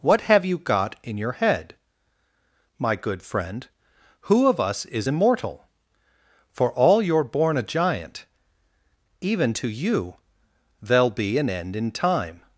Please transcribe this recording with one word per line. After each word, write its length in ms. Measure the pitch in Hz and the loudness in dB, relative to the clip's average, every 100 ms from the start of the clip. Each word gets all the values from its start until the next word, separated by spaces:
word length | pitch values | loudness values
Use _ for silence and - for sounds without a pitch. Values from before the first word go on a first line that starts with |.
'What 200 | 143 226 | 4 2
have 220 | - 208 | 6 4
you 140 | 185 175 | 4 -4
got 380 | - 104 101 - | 0 0 0 -6
in 140 | - 104 | -10 -6
your 160 | 110 | -6
head, 420 | - 226 101 82 - _ _ _ _ _ _ _ _ _ _ | 0 0 0 -6 -20 _ _ _ _ _ _ _ _ _ _
my 160 | 117 | -2
good 260 | 104 113 95 | -2 -2 -6
friend? 460 | - 104 85 107 - _ _ _ _ _ | -4 -4 -4 -8 -12 _ _ _ _ _
Who 260 | - 220 269 | 2 4 4
of 120 | 170 | 2
us 260 | 98 104 | -2 -4
is 240 | - 113 107 | -6 -4 -2
immortal? 600 | 151 220 - 98 65 _ _ _ _ _ _ _ _ _ | 2 2 2 -4 -10 _ _ _ _ _ _ _ _ _
For 200 | - 123 | -2 -2
all 280 | - 135 214 | 4 4 4
you're 240 | 190 160 | 4 0
born 320 | 131 143 160 147 | 0 0 0 0
a 60 | |
giant, 600 | 110 160 180 113 78 - - _ _ _ _ _ _ _ _ _ | -2 -2 -2 -2 -8 -16 -20 _ _ _ _ _ _ _ _ _
even 320 | 185 214 127 | -4 0 0
to 120 | 110 120 | 0 -4
you 480 | 110 185 185 90 - _ _ _ _ _ _ | -4 -2 -2 -4 -14 _ _ _ _ _ _
there'll 300 | 104 123 123 | 0 2 2
be 260 | 101 98 127 | 0 -2 -2
an 120 | 139 | -2
end 260 | 90 90 | -4 -6
in 160 | 104 113 | -4 -6
time. 500 | - 180 170 87 85 _ | -2 -2 -2 -4 -12 _